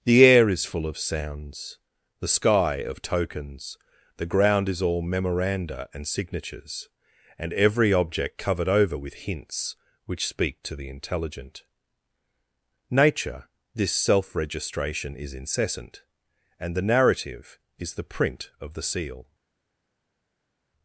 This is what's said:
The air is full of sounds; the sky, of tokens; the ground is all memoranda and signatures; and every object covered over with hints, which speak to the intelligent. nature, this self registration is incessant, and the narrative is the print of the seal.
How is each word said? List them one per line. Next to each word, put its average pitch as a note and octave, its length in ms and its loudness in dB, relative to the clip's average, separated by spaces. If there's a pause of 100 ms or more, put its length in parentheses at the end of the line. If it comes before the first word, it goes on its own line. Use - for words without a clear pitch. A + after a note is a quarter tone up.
The B2 220 10
air B2 240 8
is F#2 160 0
full D#2+ 220 -4
of D#2 100 -6
sounds; D2 800 -6 (440)
the F#2 120 0
sky, F#2 440 4
of B1+ 260 -6
tokens; D2+ 760 -4 (400)
the F2 80 -4
ground G2 420 4
is F#2 140 -2
all F2 220 0
memoranda F2+ 880 -2
and D2 140 -8
signatures; - 800 -8 (480)
and E2+ 160 -6
every G#2 400 4
object E2 460 0
covered F2 280 -2
over F#2+ 300 2
with C#2+ 300 -10
hints, - 480 -6 (320)
which F#2 200 -4
speak - 380 -4
to D2+ 140 -8
the C#2 100 -10
intelligent. C#2 760 -8 (1200)
nature, B2 600 0 (260)
this G#2 160 0
self - 460 2
registration D2+ 800 -6
is C#2 160 -8
incessant, - 720 -6 (560)
and F2 160 -4
the F#2+ 120 0
narrative G#2 680 0 (180)
is - 180 -10
the - 140 -8
print - 420 -4 (100)
of D2+ 140 -12
the E2 80 -8
seal. C2+ 460 -6 (1600)